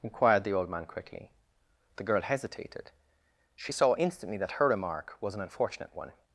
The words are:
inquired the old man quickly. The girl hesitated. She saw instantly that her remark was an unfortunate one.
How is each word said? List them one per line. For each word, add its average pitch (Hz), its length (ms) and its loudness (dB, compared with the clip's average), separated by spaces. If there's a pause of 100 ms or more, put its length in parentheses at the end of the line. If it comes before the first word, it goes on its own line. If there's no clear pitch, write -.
inquired 110 400 4
the 101 100 -2
old 92 160 0
man 85 160 -6
quickly. - 440 -14 (680)
The - 60 -8
girl 101 180 2
hesitated. - 720 -6 (640)
She - 180 -10
saw 131 260 6
instantly 156 420 -2
that 95 140 -2
her 143 160 4
remark 92 520 0
was 101 140 -4
an 104 60 -6
unfortunate - 560 -4
one. 71 160 -12 (240)